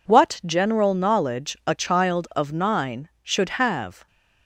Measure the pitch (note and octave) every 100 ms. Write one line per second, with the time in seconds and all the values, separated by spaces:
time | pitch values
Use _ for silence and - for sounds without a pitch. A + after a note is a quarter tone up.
0 | - A#3 E4 - F3 E3 G3+ A3+ G3+ F#3
1 | F#3+ A3 C#3 A#2+ D3 - - - - F3+
2 | F#3 F3 E3+ - C#3+ D#3+ G3 G3+ C3+ A#2+
3 | D#3+ _ - - F3+ - B3+ D#3 F#2+ -
4 | - _ _ _